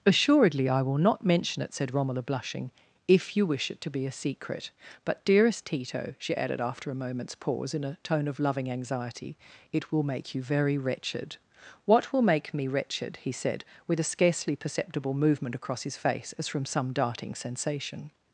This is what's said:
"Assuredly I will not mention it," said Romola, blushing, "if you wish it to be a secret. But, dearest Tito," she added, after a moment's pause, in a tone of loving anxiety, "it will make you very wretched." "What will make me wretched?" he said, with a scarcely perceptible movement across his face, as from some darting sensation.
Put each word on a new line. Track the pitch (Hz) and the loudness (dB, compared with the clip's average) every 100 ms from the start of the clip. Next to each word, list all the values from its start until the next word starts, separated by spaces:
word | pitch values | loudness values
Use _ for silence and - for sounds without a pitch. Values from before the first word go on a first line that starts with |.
"Assuredly | - 185 - 294 202 147 131 | 6 4 6 6 6 4 2
I | 131 | 2
will | 131 139 | 2 4
not | 185 - | 4 4
mention | 196 170 151 - | 2 2 2 -6
it," | 135 | -6
said | - 135 | -4 -2
Romola, | 135 135 127 | 0 -2 -4
blushing, | 123 135 - 131 131 _ _ _ - | -4 -6 -6 -8 -10 _ _ _ 6
"if | 185 - 202 | 6 6 0
you | |
wish | 190 139 - | 0 0 -4
it | - | -6
to | 160 | -6
be | 139 131 | -4 -4
a | |
secret. | - 147 - - - - _ - - | -4 -4 -4 -8 -8 -8 _ -20 -8
But, | - - | -6 -2
dearest | - 196 233 - | 4 6 6 2
Tito," | - 147 123 127 - 135 | -4 -6 -4 -6 -8 -8
she | - | -4
added, | - 131 127 | -2 -2 -2
after | 120 135 - | -4 -6 -8
a | 131 | -6
moment's | 127 127 - | -4 -6 -8
pause, | - - 120 131 | -6 -4 -2 -2
in | 156 | -4
a | 139 147 | -6 -8
tone | - 156 147 | -2 0 0
of | 139 | 0
loving | 143 135 131 | 0 0 -4
anxiety, | 127 120 131 120 - - 151 - - _ | -4 -4 -4 -4 -8 -12 -14 -20 -20 _
"it | 160 - | -4 0
will | 156 | 0
make | 143 131 - | 0 -4 -6
you | 135 | -8
very | 127 147 143 143 | 0 2 2 2
wretched." | 131 - - 127 - - _ _ - - | 0 -2 -4 -6 -8 -14 _ _ -20 -8
"What | - 233 - | 4 4 6
will | 262 | 2
make | 220 156 - | 4 4 0
me | 147 135 | -4 0
wretched?" | 135 - - 120 - | -2 -2 -6 -8 -6
he | 139 | -6
said, | 123 131 113 - - - | -2 -2 -4 -10 -16 -4
with | 165 | -2
a | 160 | -2
scarcely | - 175 165 - 143 | 4 2 4 -4 -4
perceptible | 147 - - 147 135 | -4 -4 -4 -4 -2
movement | 139 151 147 131 | 4 4 4 0
across | 117 - 123 | -6 -6 -6
his | - - | -6 0
face, | 143 120 - - | 0 0 -6 -8
as | 160 | -4
from | - | -4
some | 139 147 131 | -2 -2 0
darting | 131 123 113 - | 0 0 -2 -10
sensation. | - 123 123 151 147 - 139 151 _ _ | -8 -8 -6 -4 -4 -8 -12 -14 _ _